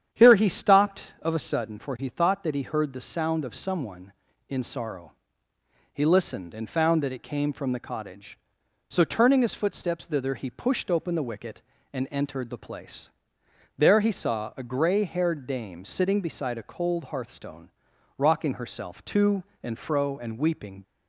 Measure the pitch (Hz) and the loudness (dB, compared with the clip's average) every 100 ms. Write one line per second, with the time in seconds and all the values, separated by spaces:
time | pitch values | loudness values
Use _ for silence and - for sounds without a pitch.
0 | _ - 240 208 214 - - 196 196 - | _ 8 10 10 6 2 6 6 6 -2
1 | - - 165 160 - 131 107 104 - 123 | -20 -6 -2 -2 -2 -2 -2 -8 -6 -6
2 | 135 - 170 196 170 143 131 151 151 127 | -6 2 2 2 -2 -4 -2 -2 -2 -4
3 | - 170 160 160 135 - - 185 113 90 | -6 -2 0 0 -4 -6 -4 -4 -4 -10
4 | 98 _ _ _ _ 131 117 135 113 92 | -18 _ _ _ _ -4 -4 -6 -6 -8
5 | 87 _ _ _ _ _ _ _ _ - | -14 _ _ _ _ _ _ _ _ 0
6 | 151 180 - 107 87 110 110 165 160 165 | 4 4 4 -6 -8 -8 -4 2 4 2
7 | 139 127 - 147 147 139 135 123 - 120 | 0 -6 -6 -2 -2 -2 -4 -4 -4 -8
8 | 101 98 - - _ _ _ _ _ - | -8 -14 -20 -20 _ _ _ _ _ 0
9 | 160 - 240 269 240 - 202 - 175 170 | 2 4 4 6 2 0 -4 -2 -4 -4
10 | - 147 131 127 131 - 247 262 - 170 | -2 -2 -2 -4 -6 -2 -2 -2 0 -2
11 | - 170 123 104 - - _ _ _ 131 | 0 -2 -2 -6 -10 -14 _ _ _ -6
12 | 135 143 143 135 120 117 - 98 92 - | -4 -2 -2 -4 -6 -10 -10 -12 -12 -16
13 | - _ _ _ _ _ _ - 151 208 | -16 _ _ _ _ _ _ 4 6 6
14 | 214 - 139 113 107 - 120 127 165 202 | 4 0 -2 -2 -4 -10 -6 0 2 2
15 | 202 180 175 160 127 131 107 87 - - | 0 0 0 -2 -4 -6 -6 -12 -10 -2
16 | 185 202 170 - 131 117 - - 175 175 | 0 0 -2 -4 -4 -6 -10 -6 -2 -2
17 | 147 139 120 - 98 80 85 _ _ _ | -4 -8 -8 -12 -14 -14 -20 _ _ _
18 | _ - 143 160 147 123 120 - 95 - | _ 0 2 2 -2 -4 -8 -8 -10 -10
19 | - 208 208 202 - _ 131 113 - 147 | -2 2 4 2 -6 _ -8 -6 -2 0
20 | 143 139 120 113 160 160 104 95 - _ | 0 -4 -8 -2 0 0 -8 -14 -18 _